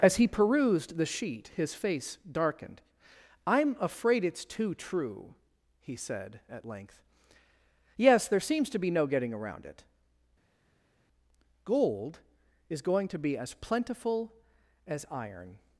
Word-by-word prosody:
As 190 -1 +9
he 235 0 +7
perused 210 - +3
the 160 - +2
sheet 115 -7 -5
his 155 -3 -3
face 175 - -3
darkened. 155 +1 -2 0.6
"I'm 285 -3 +4
afraid 235 +4 +2
it's 170 - -3
too 220 -5 -3
true," 155 - -6 0.4
he - - -11
said, - - -8
at - - -14
length. 100 -3 -14 0.9
"Yes, 245 -1 +8
there 200 -2 +3
seems 300 +1 +1
to 220 - -3
be 185 -2 0
no 160 -4 +3
getting 130 -4 0
around 105 -2 -9
it. - - -17 1.8
Gold - - 0 0.5
is 155 -5 -6
going 190 +1 +1
to 180 -3 -7
be 145 -2 -1
as 125 - -8
plentiful 230 -1 -3 0.5
as 150 -2 -6
iron. 100 -6 -10
175 Hz, 135 wpm, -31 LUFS, 140-225 Hz, 1.8 s, As